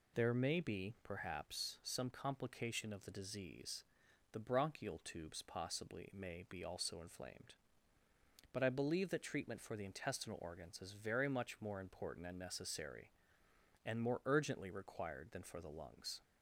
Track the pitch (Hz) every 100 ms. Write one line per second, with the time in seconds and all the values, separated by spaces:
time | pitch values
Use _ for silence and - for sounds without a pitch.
0 | _ - 117 120 131 170 160 101 95 -
1 | - 98 92 76 - - - - - -
2 | 127 - 139 135 113 - 120 - 107 98
3 | - 98 95 104 90 58 - - - _
4 | - - _ 113 110 127 156 - 107 80
5 | - 85 78 - - 90 82 - - 85
6 | - 98 92 85 92 92 85 90 - 87
7 | 82 - 64 50 - - _ - _ _
8 | _ _ - - - 127 131 131 143 175
9 | 185 165 - 147 - 113 - 110 98 -
10 | - 131 - 98 85 85 85 - 95 101
11 | 110 117 139 127 120 - 107 98 92 -
12 | 90 62 87 90 90 - 90 - 73 58
13 | - _ _ _ - - - - - 113
14 | 117 123 - 147 143 123 92 98 - -
15 | 87 67 82 92 - 87 82 78 65 57
16 | - - _ _